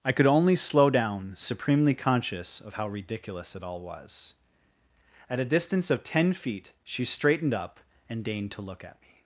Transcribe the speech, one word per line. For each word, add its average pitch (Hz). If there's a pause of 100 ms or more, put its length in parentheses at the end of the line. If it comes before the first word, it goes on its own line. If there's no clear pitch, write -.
I 131
could 135
only 160
slow 143
down, 101
supremely 143
conscious 120
of 104
how 107
ridiculous 101
it 95
all 90
was. 82 (960)
At 123
a 131
distance 170
of 127
ten 170
feet 101 (100)
she -
straightened 151
up 90 (300)
and 113
deigned 104
to 104
look 95
at -
me. -